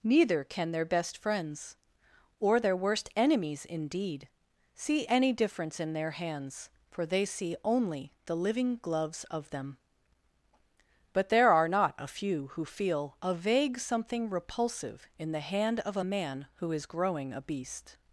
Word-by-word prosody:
Neither 260 - +6
can 165 +3 -4
their 165 0 0
best 170 +1 0
friends, 175 -9 -3 0.6
or 220 +3 +6
their 200 -5 +3
worst 205 +3 0
enemies 215 - +3
indeed, 165 -2 -5 0.4
see 300 -4 0
any 255 +3 +5
difference 195 - -1
in 160 -2 -3
their 155 0 -2
hands, 150 -4 -7 0.2
for 170 - -4
they 185 +4 +2
see 190 -4 -3
only 180 - +1
the 170 - -2
living 235 +8 +1
gloves 160 -5 -3
of 155 -2 -7
them. 140 -1 -8 1.4
But 190 0 +2
there 235 +2 +9
are 160 0 +7
not 195 +4 +4
a 140 - -8
few 175 -4 -3
who 160 - -4
feel 150 -5 -2
a 185 0 0
vague 245 +9 +3
something 235 -2 -2
repulsive 210 +6 -3
in 160 0 -5
the 155 - -1
hand 210 +8 0
of 205 0 -5
a 190 - +1
man 175 -8 -3
who 170 -2 -4
is 150 -2 -2
growing 165 -6 -2
a 135 - -7
beast. 135 -2 -8
180 Hz, 160 wpm, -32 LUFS, 155-215 Hz, 1.4 s, there